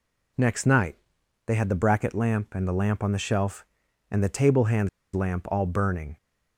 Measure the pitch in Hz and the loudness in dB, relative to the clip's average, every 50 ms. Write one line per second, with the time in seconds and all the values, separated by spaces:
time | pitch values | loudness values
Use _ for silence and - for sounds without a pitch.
0 | _ _ _ _ _ _ _ - 127 117 - - - 131 135 127 98 80 - _ | _ _ _ _ _ _ _ 0 0 0 0 0 2 4 4 4 2 0 -6 _
1 | _ _ _ _ _ _ _ _ _ - 113 110 113 95 98 85 98 107 107 104 | _ _ _ _ _ _ _ _ _ -2 -2 0 0 0 0 2 4 4 4 2
2 | - - - 101 117 117 110 107 107 _ - 95 92 90 90 92 101 104 107 - | 0 -4 -2 -2 0 0 0 -2 -4 _ -6 -4 -2 -2 0 0 0 0 -2 -2
3 | - 101 101 98 - - 113 98 98 98 - - - _ _ _ _ _ _ _ | -2 -2 -2 -2 -2 -2 0 0 0 -2 -4 -10 -20 _ _ _ _ _ _ _
4 | _ _ - 101 101 95 - - 135 139 131 135 120 110 117 107 104 95 _ _ | _ _ -2 0 0 -2 0 2 2 4 4 4 2 2 2 0 0 -2 _ _
5 | _ _ - 95 95 92 90 87 - - 98 101 98 87 87 101 101 98 90 85 | _ _ -4 -2 -2 -2 -2 -4 -4 -4 -2 -2 -2 -2 0 0 0 0 -2 -4
6 | 78 73 76 _ _ _ _ _ _ _ _ | -6 -10 -14 _ _ _ _ _ _ _ _